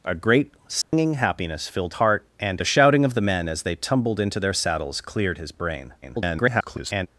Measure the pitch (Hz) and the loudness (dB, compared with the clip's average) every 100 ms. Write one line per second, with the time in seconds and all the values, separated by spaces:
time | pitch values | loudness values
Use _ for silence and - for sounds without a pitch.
0 | - 87 110 127 143 _ _ - - 160 | -6 -2 4 4 2 _ _ -6 0 0
1 | 160 147 104 87 85 78 - 104 87 - | 2 2 0 0 -4 -6 -6 -6 -6 2
2 | 110 104 _ - 104 92 87 - 143 143 | 2 2 _ -6 -4 -2 2 6 6 6
3 | 139 120 101 92 82 80 92 85 - 131 | 2 2 0 0 -2 -4 -4 -6 0 0
4 | 117 104 101 104 98 98 90 80 71 71 | 0 0 -2 0 -2 0 -2 -2 -4 -8
5 | - 110 98 80 78 - 85 76 65 - | -6 -2 -2 -2 -10 -6 -6 -6 -10 -18
6 | 65 64 87 82 120 120 - - - 101 | -12 -6 -4 0 2 2 -2 -10 -4 -4
7 | 90 | -4